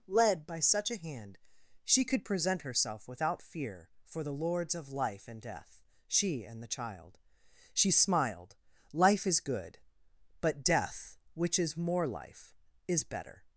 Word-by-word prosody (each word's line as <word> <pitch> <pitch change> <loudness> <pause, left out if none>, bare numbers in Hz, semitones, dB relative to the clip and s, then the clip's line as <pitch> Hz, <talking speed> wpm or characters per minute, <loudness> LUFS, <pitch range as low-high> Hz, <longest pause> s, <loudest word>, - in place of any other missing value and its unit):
Led 200 -5 +3
by 165 0 -9
such 205 +8 +4
a 235 - -4
hand, 125 - -12 0.5
she 260 - +6
could 260 0 -1
present 185 -3 0
herself 110 -5 -1
without 155 +7 -3
fear 100 - -10
for 160 - -8
the 145 -1 -6
Lords 170 +3 -2
of 160 -5 -10
Life 130 -8 -4
and 115 -1 -13
Death - - -14 0.3
she 165 - +2
and 115 +1 -14
the 115 - -13
child. 105 -7 -8 0.5
She 195 - +5
smiled. 110 - +3 0.3
Life 190 +6 +5
is 180 -2 +5
good, 125 - -7 0.6
but 150 -5 -1
death, - - 0 0.2
which 175 +2 +1
is 165 -2 -2
more 170 -1 -1
life, 120 - -12 0.3
is 175 -3 +2
better. - - -11
160 Hz, 155 wpm, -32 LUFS, 120-180 Hz, 0.6 s, she